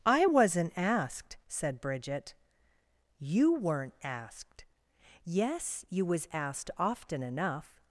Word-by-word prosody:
"I 265 Hz, +11 st, +7 dB
wasn't 205 Hz, -, +6 dB
asked," 210 Hz, +7 st, -1 dB
said 140 Hz, -6 st, -3 dB
Bridget. 135 Hz, 0 st, -5 dB, 0.8 s
"You 240 Hz, -, +4 dB
weren't 150 Hz, -, -2 dB
asked! 120 Hz, -6 st, -10 dB, 0.6 s
Yes, 225 Hz, -, -1 dB
you 190 Hz, +1 st, 0 dB
was 175 Hz, -3 st, -1 dB
asked 145 Hz, -3 st, -4 dB
often 185 Hz, -, -2 dB
enough." 155 Hz, +5 st, -4 dB
170 Hz, 105 wpm, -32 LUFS, 140-220 Hz, 0.8 s, I